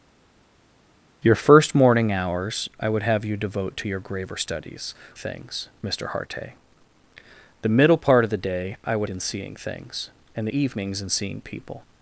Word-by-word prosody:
Your 115 -2 +7
first 150 +6 +8
morning 120 -5 +5
hours, 90 +2 -3
I 110 - -1
would 110 -1 -1
have 110 -1 +1
you 105 -1 -4
devote 100 -2 -5
to 105 - -5
your 95 -1 -5
graver 95 -1 -8
studies - - -6 0.2
things - - -9 0.2
Mister - - -4
Harte; - - -8 1.1
the 110 - 0
middle 145 +9 +7
part 130 -6 +5
of 110 - -5
the 110 - -1
day 95 +1 -5
I 115 - -1
would 105 -1 -3
in 90 -1 -9
seeing - - -6
things; - - -9 0.3
and 110 -1 -5
evenings 110 -9 -3
in 100 - -9
seeing 100 +2 -2
people. - - -14
105 Hz, 160 wpm, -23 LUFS, 95-115 Hz, 1.1 s, first